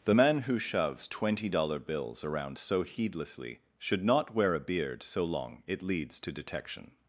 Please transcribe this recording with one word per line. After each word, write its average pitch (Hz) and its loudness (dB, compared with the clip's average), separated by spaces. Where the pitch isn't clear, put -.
The 107 6
man 139 6
who 117 0
shoves 78 -2
twenty 107 -2
dollar 78 2
bills 69 -4
around 71 -4
so 92 0
heedlessly 78 -6
should 95 0
not 123 4
wear 98 4
a 76 0
beard 71 -2
so 90 0
long 67 -4
it 90 -4
leads 85 -4
to 85 -6
detection." - -10